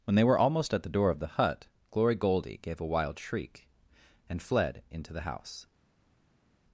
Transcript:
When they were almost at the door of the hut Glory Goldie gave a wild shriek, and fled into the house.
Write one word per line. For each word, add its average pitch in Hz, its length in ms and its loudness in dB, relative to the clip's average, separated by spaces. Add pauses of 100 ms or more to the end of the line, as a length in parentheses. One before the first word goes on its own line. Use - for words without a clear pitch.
When 101 100 2
they 107 80 6
were 120 160 4
almost 147 340 2
at 101 80 -2
the - 80 -10
door 101 220 2
of 76 80 -2
the 76 180 -6
hut 98 300 0 (220)
Glory 117 260 2
Goldie 92 460 0
gave 82 180 -8
a 80 60 -4
wild 78 340 -2
shriek, - 480 -10 (640)
and 85 120 -6
fled 85 480 0
into 78 220 -12
the 82 160 -8
house. - 400 -12 (1080)